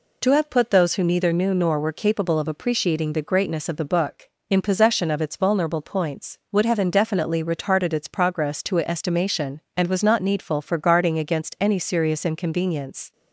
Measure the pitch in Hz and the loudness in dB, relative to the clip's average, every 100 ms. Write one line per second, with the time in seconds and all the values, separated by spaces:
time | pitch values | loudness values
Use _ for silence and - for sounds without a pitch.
0 | _ _ 254 285 302 247 233 190 175 - | _ _ 2 2 2 0 4 4 4 2
1 | 175 175 175 170 190 185 170 151 156 156 | 0 2 2 0 0 2 2 0 -2 0
2 | 208 214 175 156 151 151 247 240 180 156 | 0 0 0 0 0 -4 -4 -2 0 0
3 | 156 156 151 185 196 160 - 151 147 175 | -2 -2 0 0 0 -4 -4 -4 0 0
4 | 147 - - _ _ 196 - 190 226 - | 0 -6 -20 _ _ 0 2 4 4 4
5 | 160 147 156 - 190 208 160 156 - 196 | -2 -2 -4 0 0 2 0 -4 -4 -4
6 | 160 139 - - _ 202 226 214 185 196 | -4 -6 -14 -18 _ 0 2 2 2 2
7 | 220 190 156 165 165 165 - 190 175 151 | 2 0 0 -2 -2 -4 0 0 2 -2
8 | - - 180 175 147 147 - 180 - 170 | -4 -2 -2 0 -2 -4 -2 -2 0 -4
9 | - 170 190 - 160 143 _ - 175 185 | -2 -2 -2 -2 -4 -8 _ -4 -2 2
10 | 208 226 190 202 - 151 - 160 170 170 | 2 2 0 -4 -2 -4 -2 -2 2 2
11 | 175 160 151 160 - - 208 196 - 175 | 2 -2 -2 -2 -4 -2 0 0 0 0
12 | 160 156 165 160 165 165 185 156 135 - | 0 0 -2 -2 -2 -2 -2 -4 -6 -12
13 | - _ _ | -18 _ _